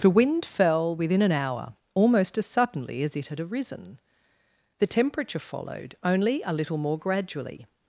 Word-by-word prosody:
The 195 0 +6
wind 300 +9 +5
fell 165 -2 +2
within 170 +4 +2
an 205 -3 +5
hour 130 -6 -2 0.2
almost 205 -1 +4
as 215 - -2
suddenly 185 - -1
as 150 -1 -3
it 145 -1 -5
had 150 +1 -9
arisen; 235 +11 -7 0.8
the 205 - +4
temperature 275 +8 0
followed, - - -10
only 195 +9 +2
a 175 - -3
little 155 0 -2
more 150 +1 -1
gradually. 180 -9 -4
185 Hz, 160 wpm, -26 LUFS, 155-220 Hz, 0.8 s, The